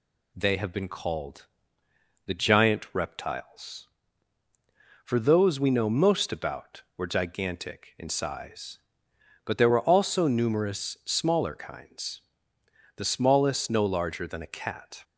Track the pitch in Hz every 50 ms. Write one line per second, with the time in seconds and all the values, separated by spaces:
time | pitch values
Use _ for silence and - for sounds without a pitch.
0 | _ _ _ _ _ _ _ 95 98 101 98 92 104 90 87 101 95 90 - -
1 | - 90 82 78 71 69 73 - - _ _ _ _ _ _ _ _ _ _ _
2 | _ _ _ _ _ - 90 - - - 107 104 110 110 107 - - - _ 92
3 | 85 - _ - - - 65 64 - _ - - - - - - - _ _ _
4 | _ _ _ _ _ _ _ _ _ _ _ _ _ _ _ _ _ _ - _
5 | _ - 127 120 110 135 156 175 196 190 147 135 139 135 131 120 110 107 110 131
6 | 175 202 196 - - - - 80 - 78 69 65 - _ - - _ _ _ -
7 | 90 87 - 95 92 87 87 - 95 92 87 85 - - - - - - _ -
8 | 82 78 - - 82 78 78 76 71 71 - - - - - _ _ _ _ _
9 | _ _ _ _ _ _ _ _ _ - 110 - 120 120 120 117 - - 175 196
10 | 196 - - 190 175 147 123 117 117 117 110 107 104 101 98 - - - - _
11 | _ - - - - 160 170 165 123 80 73 - - - - 64 65 - - -
12 | - - - - _ _ _ _ _ _ _ _ _ _ _ _ _ _ _ -
13 | 101 - - - 123 131 135 139 143 139 131 - - - 113 110 104 98 92 87
14 | 87 85 80 - 90 85 - 82 82 - - - - - - - - _ - -
15 | - _ _